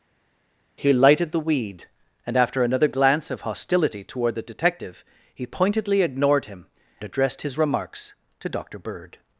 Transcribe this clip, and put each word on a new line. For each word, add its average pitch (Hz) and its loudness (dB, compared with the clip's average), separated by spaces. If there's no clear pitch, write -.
He 143 4
lighted 147 6
the 165 0
weed 123 -4
and 120 0
after 127 2
another 127 2
glance 135 2
of 123 -6
hostility 117 0
toward 120 -2
the 113 -8
detective 110 -4
he 127 -6
pointedly 202 0
ignored 139 0
him 92 -16
addressed 135 -2
his 135 -4
remarks 135 -4
to 175 -8
Doctor 98 -8
Bird. 90 -12